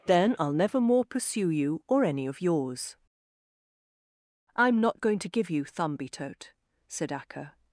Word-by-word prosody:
Then 190 Hz, +6 st, +5 dB
I'll 145 Hz, -3 st, -1 dB
never 205 Hz, -, +2 dB
more 245 Hz, +1 st, +4 dB
pursue 225 Hz, -5 st, -1 dB
you 150 Hz, 0 st, -1 dB
or 265 Hz, +1 st, +4 dB
any 140 Hz, -6 st, -2 dB
of 135 Hz, +3 st, -8 dB
yours." 140 Hz, -8 st, -2 dB, 1.6 s
"I'm 240 Hz, -1 st, +5 dB
not 230 Hz, 0 st, +1 dB
going 210 Hz, -2 st, +2 dB
to 200 Hz, +2 st, -7 dB
give 225 Hz, -7 st, -2 dB
you 145 Hz, -2 st, -1 dB
Thumbietot," 145 Hz, -3 st, -7 dB, 0.3 s
said -, -, -5 dB
Akka. -, -, -11 dB
180 Hz, 150 wpm, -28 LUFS, 145-230 Hz, 1.6 s, Then